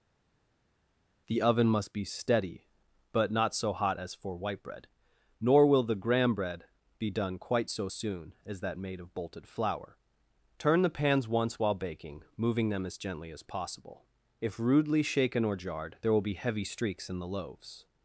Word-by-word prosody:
The 115 Hz, +1 st, 0 dB
oven 120 Hz, 0 st, +5 dB
must 105 Hz, -2 st, +1 dB
be 105 Hz, -2 st, -4 dB
steady, 100 Hz, -1 st, -1 dB, 0.4 s
but -, -, +2 dB
not 110 Hz, -2 st, +2 dB
so -, -, 0 dB
hot -, -, 0 dB
as 90 Hz, 0 st, -8 dB
for 90 Hz, 0 st, -8 dB
white 100 Hz, +1 st, -5 dB
bread, -, -, -13 dB, 0.5 s
nor 140 Hz, +5 st, +9 dB
will 140 Hz, -3 st, +6 dB
the 115 Hz, -1 st, 0 dB
Graham 120 Hz, +4 st, +3 dB
bread 90 Hz, -4 st, -5 dB, 0.3 s
be 110 Hz, -, -2 dB
done 95 Hz, -3 st, -3 dB
quite 120 Hz, +2 st, 0 dB
so 100 Hz, -3 st, -3 dB
soon 95 Hz, -4 st, -6 dB
as 100 Hz, -4 st, -9 dB
that -, -, -5 dB
made 95 Hz, -1 st, -8 dB
of 90 Hz, +1 st, -17 dB
bolted 85 Hz, -2 st, -9 dB
flour. -, -, -4 dB, 0.6 s
Turn 160 Hz, +4 st, +5 dB
the 180 Hz, -, +5 dB
pans 140 Hz, -5 st, +2 dB
once 115 Hz, 0 st, 0 dB
while 105 Hz, -2 st, +2 dB
baking, 80 Hz, -4 st, -9 dB
moving 115 Hz, 0 st, +1 dB
them 95 Hz, -3 st, -2 dB
as -, -, -9 dB
gently 85 Hz, -5 st, -8 dB
as 75 Hz, -, -14 dB
possible. -, -, -9 dB, 0.4 s
If 115 Hz, -2 st, -4 dB
rudely 150 Hz, +6 st, +4 dB
shaken 130 Hz, -5 st, +2 dB
or 105 Hz, -2 st, 0 dB
jarred, 80 Hz, -4 st, -8 dB
there 110 Hz, -1 st, +2 dB
will 105 Hz, -, +5 dB
be 105 Hz, 0 st, -2 dB
heavy 105 Hz, +1 st, -3 dB
streaks 100 Hz, -1 st, -4 dB
in 90 Hz, -1 st, -5 dB
the 90 Hz, -, -7 dB
loaves. 95 Hz, -1 st, -9 dB
105 Hz, 180 wpm, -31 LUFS, 95-120 Hz, 0.6 s, nor